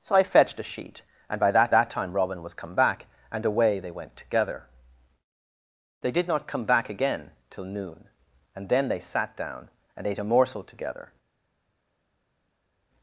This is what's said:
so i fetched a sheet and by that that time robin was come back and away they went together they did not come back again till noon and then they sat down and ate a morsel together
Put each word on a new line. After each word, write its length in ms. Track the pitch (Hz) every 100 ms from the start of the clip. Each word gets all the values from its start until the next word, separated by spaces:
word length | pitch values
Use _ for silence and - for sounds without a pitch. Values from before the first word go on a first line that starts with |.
so 140 | -
i 80 | 190
fetched 360 | 190 165 139 -
a 40 |
sheet 400 | 107 - 101 - _ _ _
and 100 | 107
by 120 | 101
that 220 | 107 120
that 220 | 113 117
time 220 | 123 92
robin 300 | 95 92 92
was 120 | 85
come 200 | - 85
back 320 | 95 127 98 - _ _
and 140 | 110 110
away 340 | 107 113 101
they 120 | 90
went 240 | 85 80 -
together 520 | - 113 98 67 - - _ _ _ _ _ _ _ _ _ _ _ _
they 100 | 127
did 160 | 135 180
not 200 | 151 -
come 160 | 135
back 260 | 110 123 113
again 400 | 101 135 95 73 _ _
till 140 | -
noon 440 | 95 101 92 78 - _ _ _ _ 98
and 120 | 95
then 200 | 127 135
they 120 | 92
sat 360 | - 120 107 -
down 340 | 80 64 65 _ _ -
and 100 | 98
ate 120 | 98
a 60 |
morsel 400 | 104 120 127 107
together 480 | 92 104 73 50 - _ _ _ _ _ _ _ _ _ _ _ _ _ _ _ _ _ _ _